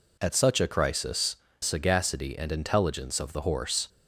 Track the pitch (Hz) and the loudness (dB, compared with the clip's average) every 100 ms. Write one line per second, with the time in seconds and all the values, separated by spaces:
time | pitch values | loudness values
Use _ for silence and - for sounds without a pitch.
0 | _ _ 92 - 131 - 87 - 71 - | _ _ 0 4 4 4 0 2 0 0
1 | 67 - - - _ _ - 78 90 92 | -4 -2 -4 -4 _ _ -4 0 4 4
2 | - 71 69 - 80 80 73 107 90 69 | 2 -4 -6 -6 -4 -2 2 2 2 -2
3 | 65 - 67 - 85 71 62 - - _ | -6 -6 -6 -4 -2 -2 -2 -4 -6 _